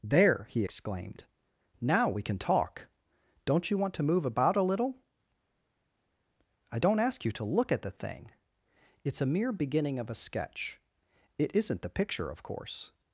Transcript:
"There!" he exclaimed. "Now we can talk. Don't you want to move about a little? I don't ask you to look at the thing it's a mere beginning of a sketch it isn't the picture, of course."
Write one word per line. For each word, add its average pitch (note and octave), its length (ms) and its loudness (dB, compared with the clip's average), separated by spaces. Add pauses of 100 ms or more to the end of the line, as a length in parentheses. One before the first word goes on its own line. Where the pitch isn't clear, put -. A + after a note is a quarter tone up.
"There!" C#3 460 4
he A2+ 160 0
exclaimed. F#2 640 -6 (580)
"Now F3+ 260 2
we G#2 140 -2
can G2+ 160 -2
talk. - 480 0 (600)
Don't E3+ 260 2
you G3 80 2
want F#3+ 160 -2
to D3+ 80 -2
move D#3+ 220 2
about B2+ 300 4
a G3+ 60 4
little? G#3 400 0 (1700)
I A#2 60 -2
don't G3+ 220 4
ask - 240 -2
you A2+ 80 0
to G#2+ 140 -8
look F#3+ 260 0
at B2 120 0
the F#2+ 80 -6
thing - 400 -10 (760)
it's C#3 160 -2
a C#3 140 2
mere A3+ 180 0
beginning D3 440 0
of A2+ 120 -6
a A2 40 -4
sketch - 640 -6 (600)
it - 180 0
isn't - 260 0
the F2+ 80 -8
picture, F#2+ 400 -2
of - 120 -12
course." - 500 -10 (220)